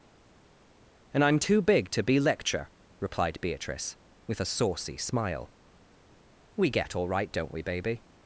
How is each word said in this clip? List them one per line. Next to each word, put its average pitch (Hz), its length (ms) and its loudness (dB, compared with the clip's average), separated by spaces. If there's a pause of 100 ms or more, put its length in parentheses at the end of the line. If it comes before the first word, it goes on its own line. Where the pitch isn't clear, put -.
(1120)
"And 143 100 4
I'm 147 160 6
too 208 220 4
big 165 300 4
to 110 120 0
be 131 160 6
lecture," 110 500 0 (300)
replied 85 420 -2
Beatrice, 73 560 -6 (300)
with 113 120 -4
a 92 60 0
saucy 90 520 -2
smile. 92 540 -4 (1040)
"We 185 140 2
get 107 260 -2
all 90 120 0
right, 95 240 -2
don't 82 200 -4
we, 80 100 -6
baby?" 92 420 -4 (220)